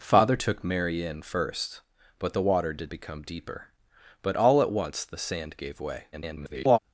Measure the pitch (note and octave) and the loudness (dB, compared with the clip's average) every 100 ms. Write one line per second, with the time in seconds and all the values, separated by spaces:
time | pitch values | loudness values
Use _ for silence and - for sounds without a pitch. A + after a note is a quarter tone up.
0 | - - A#2 - - - F2+ F#2 F2 E2 | 8 8 8 2 0 -2 -2 -2 0 -2
1 | E2+ D2+ - F2+ D#2 - - - _ _ | -4 -8 -6 -4 -2 -4 -8 -10 _ _
2 | - _ F2+ G#2 F#2+ F2+ E2 D2+ D#2+ D#2+ | -20 _ -2 0 2 2 0 -6 -8 -10
3 | - D2+ C#2+ E2+ - - - _ _ _ | -10 -12 -10 -10 -10 -12 -14 _ _ _
4 | - _ G2 - A#2 C#3+ A#2+ G#2 D#2 - | -20 _ -4 4 6 6 4 0 -2 -6
5 | - - - F2 D#2 - C#2+ D2 C#2+ C2+ | -10 -10 -6 -6 -6 -8 -10 -8 -8 -8
6 | - D#2 D#2+ D2+ C#2+ C#2 C3 A#2 _ | -12 -10 -10 -10 -10 -2 4 4 _